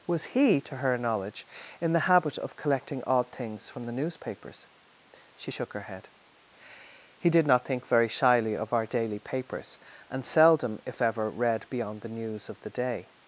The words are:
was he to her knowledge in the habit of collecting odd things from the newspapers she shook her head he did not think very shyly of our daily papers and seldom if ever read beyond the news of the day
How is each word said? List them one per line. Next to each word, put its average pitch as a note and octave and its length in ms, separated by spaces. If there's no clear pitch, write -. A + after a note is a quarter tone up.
was E3+ 180
he A#3+ 360
to - 160
her B2+ 200
knowledge A2 480
in E3 140
the E3 140
habit F3+ 300
of - 180
collecting C#3 500
odd B2+ 260
things A2 380
from B2 140
the A#2 80
newspapers C3 760
she - 160
shook - 240
her G#2 100
head F#2+ 240
he F3 120
did D#3+ 160
not C3 200
think B2+ 200
very A#2 220
shyly A2+ 480
of G#2 160
our A2+ 140
daily A2 340
papers - 580
and C3 140
seldom D#3 640
if - 160
ever A2+ 280
read A2+ 400
beyond G#2+ 300
the A2 100
news A2 380
of G#2 140
the G#2+ 80
day B2 400